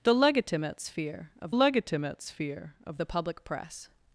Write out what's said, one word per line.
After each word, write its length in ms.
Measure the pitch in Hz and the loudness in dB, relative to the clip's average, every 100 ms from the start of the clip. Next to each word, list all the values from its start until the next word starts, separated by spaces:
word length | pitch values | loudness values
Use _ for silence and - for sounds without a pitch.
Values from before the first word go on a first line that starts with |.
THE 120 | - | 4
LEGITIMATE 640 | 247 285 277 - 160 151 - | 6 6 4 0 -2 -2 -6
SPHERE 500 | - - 151 92 160 _ | -8 -6 -6 -8 -16 _
OF 100 | 165 | -4
LEGITIMATE 680 | 240 277 - - 151 147 147 | 4 4 4 0 -2 -2 -6
SPHERE 520 | - - 147 143 156 _ - | -14 -6 -6 -6 -12 _ -14
OF 100 | 147 | -6
THE 80 | 165 | -2
PUBLIC 380 | 175 170 165 | -2 -2 -8
PRESS. 460 | - 151 - - - _ _ | -8 -8 -8 -14 -18 _ _